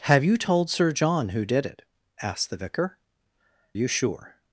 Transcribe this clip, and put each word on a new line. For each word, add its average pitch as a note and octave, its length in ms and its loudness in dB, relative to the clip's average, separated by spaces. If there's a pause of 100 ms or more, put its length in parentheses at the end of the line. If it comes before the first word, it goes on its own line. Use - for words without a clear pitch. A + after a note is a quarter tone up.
"Have C#3 180 6
you G3 120 4
told F3 360 0
Sir E3+ 200 2
John D#3 380 0
who G#2 160 -2
did B2 180 0
it?" - 200 -12 (380)
asked - 300 -6
the G2 60 -8
Vicar. E3 420 -6 (720)
"You A#2 160 -2
sure?" - 500 -4 (140)